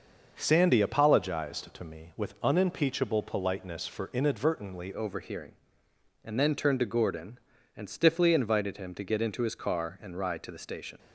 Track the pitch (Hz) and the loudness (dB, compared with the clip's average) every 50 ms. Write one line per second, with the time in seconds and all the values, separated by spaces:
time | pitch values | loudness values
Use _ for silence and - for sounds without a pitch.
0 | _ - - - - - _ - - - 151 170 180 180 135 110 101 - - - | _ -20 -20 -20 -20 -20 _ -8 2 4 6 6 6 6 6 6 4 4 4 4
1 | 143 151 143 107 90 95 87 80 78 73 - - - - - - 90 80 80 80 | 6 8 6 6 4 2 -2 -2 -4 -4 -8 -10 -12 -12 -14 -12 -12 -10 -10 -12
2 | 80 82 - - 104 95 - - - 127 151 175 190 180 - - 139 135 - - | -14 -14 -6 -6 -6 -6 -4 0 0 2 4 4 2 2 0 0 0 0 2 -2
3 | 131 104 113 107 101 - - 101 92 92 95 95 - 92 85 80 - - - - | -2 0 0 -2 0 0 -4 0 0 0 0 -2 -4 -8 -8 -8 -8 -10 -6 -6
4 | 95 - - 123 139 147 131 107 120 160 160 - 104 98 92 90 87 95 - 104 | -8 -4 -2 0 0 0 0 2 0 0 0 0 -6 -8 -8 -6 -8 -6 -4 -4
5 | 110 107 98 95 - - 101 87 76 - - _ _ _ _ _ _ _ _ _ | -6 -4 -4 -6 -6 -6 -8 -8 -8 -12 -18 _ _ _ _ _ _ _ _ _
6 | _ _ _ _ _ - 107 120 143 151 147 - - 147 135 123 117 98 107 120 | _ _ _ _ _ -4 -2 0 2 2 0 0 0 0 2 2 -2 0 2 2
7 | 113 101 85 82 82 101 123 - _ _ _ _ _ _ _ 117 110 - - - | 2 2 0 -4 -10 -10 -14 -18 _ _ _ _ _ _ _ -14 -12 -12 -4 4
8 | - 160 160 - 175 170 165 147 120 101 110 107 98 101 92 - 95 90 90 - | 4 4 4 6 2 4 4 2 2 2 2 2 2 -2 -6 -6 -8 -8 -8 -8
9 | 101 - 110 101 113 110 - - 120 113 - - - 104 90 85 82 82 92 - | -4 -2 0 0 0 -2 -2 -2 -2 -2 -4 -4 -2 -2 0 0 -2 -4 -6 -10
10 | 110 95 87 92 98 92 85 82 - - 85 82 - - 101 82 - - - - | -12 -10 -6 -4 -4 -4 -4 -4 -8 -12 -12 -12 -10 -10 -10 -10 -10 -12 -16 -16
11 | - - | -20 -20